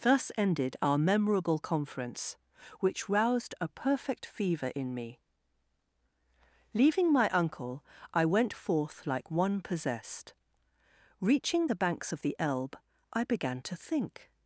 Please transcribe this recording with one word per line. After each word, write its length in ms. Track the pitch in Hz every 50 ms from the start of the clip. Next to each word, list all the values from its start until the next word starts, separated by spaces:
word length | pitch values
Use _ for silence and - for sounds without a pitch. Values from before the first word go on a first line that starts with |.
Thus 300 | - 233 269 262 - - -
ended 400 | - 202 196 170 - 131 131 - -
our 160 | - 143 143
memorable 640 | 143 151 180 202 214 208 208 208 190 175 - 160 156
conference, 760 | - - 175 151 147 - - - 123 120 120 - - - - _ _ _ _ - - - - -
which 280 | - 190 - - -
roused 460 | - 196 208 220 240 247 240 - - - _
a 60 | 165
perfect 580 | 160 _ - - 262 277 254 - - - _ -
fever 460 | - - - 208 185 170 151 135 131 -
in 200 | 139 135 127 123
me. 260 | 123 120 117 117 _ _ _ _ _ _ _ _ _ _ _ _ _ _ _ _ _ _ _ _ _ _ _ _ _ _ _ _ _ _ _ -
Leaving 380 | 208 254 311 - 381 359 339
my 160 | 294 269 226 202
uncle, 540 | - 180 170 156 - - 127 123 127 139 _ - - - - - -
I 100 | 170 165
went 300 | 160 175 214 247 214 -
forth 520 | - - - 175 156 151 151 - - -
like 240 | 156 131 127 - -
one 300 | 160 165 185 196 202 196
possessed. 760 | - - 185 160 - 139 120 110 - - - - - - - _ _ _ _ _ _ _ _ _ _ _ _ _ _ _ _ _
Reaching 480 | 190 196 277 269 - - - 339 339
the 80 | 294 220
banks 400 | 175 190 175 170 - - -
of 80 | 165 -
the 160 | - 143 - -
Elbe, 380 | 170 147 135 127 131 135 - - _ _ _ _ _ _ -
I 100 | 226 233
began 380 | - 247 185 - 131 127 127
to 140 | - - 190
think. 540 | - - - 320 302 202 165 _ - - _ _ _ _